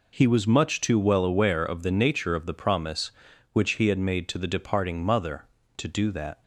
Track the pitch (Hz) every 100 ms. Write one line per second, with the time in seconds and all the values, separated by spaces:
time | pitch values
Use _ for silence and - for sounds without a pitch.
0 | _ - 127 117 104 123 156 - - 113
1 | 101 98 92 92 107 82 82 87 90 92
2 | 127 147 85 85 85 82 107 92 80 78
3 | - _ - - _ 110 98 - 110 95
4 | 95 92 85 87 90 90 - 104 90 85
5 | 90 117 82 73 - _ _ - 80 104
6 | 104 92 73 -